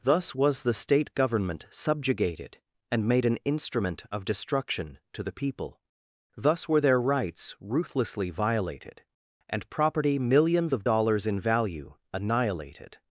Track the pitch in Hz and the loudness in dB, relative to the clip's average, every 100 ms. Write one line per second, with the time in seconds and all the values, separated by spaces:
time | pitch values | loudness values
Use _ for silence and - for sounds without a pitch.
0 | 123 170 - 131 143 135 120 113 - 143 | 2 2 0 0 2 2 -2 -2 2 2
1 | 151 - 131 113 92 80 - - - 151 | 2 -2 0 2 0 -4 -10 -6 -2 -2
2 | 135 104 92 78 69 - _ _ _ 120 | 0 0 0 -2 -14 -16 _ _ _ 0
3 | 107 127 120 117 - 151 - 120 98 85 | 4 4 4 0 0 -2 -2 0 -2 -4
4 | - 104 98 104 - 139 - - 78 67 | -8 -8 -4 -4 -2 -4 -2 -8 -8 -12
5 | _ - 92 - 139 - 78 - _ _ | _ -8 -8 -4 -6 -4 -10 -10 _ _
6 | _ _ _ - 127 170 - 156 139 127 | _ _ _ 0 0 0 2 4 4 4
7 | 123 139 95 - - - 101 127 175 135 | 2 0 -2 -6 -10 -10 -4 -2 0 -2
8 | 113 - 92 80 107 113 90 69 - - | -2 -2 -4 0 0 0 -2 -6 -14 -20
9 | _ _ _ _ - 104 - - 156 156 | _ _ _ _ -8 -6 -6 0 0 2
10 | 147 139 123 135 165 170 165 127 101 110 | 0 0 4 4 6 2 2 0 2 2
11 | 110 107 104 101 113 113 110 80 65 - | 4 2 0 0 2 2 0 -4 -12 -18
12 | _ 95 104 120 117 85 71 - - - | _ -4 -2 0 0 -2 -8 -16 -20 -20
13 | _ | _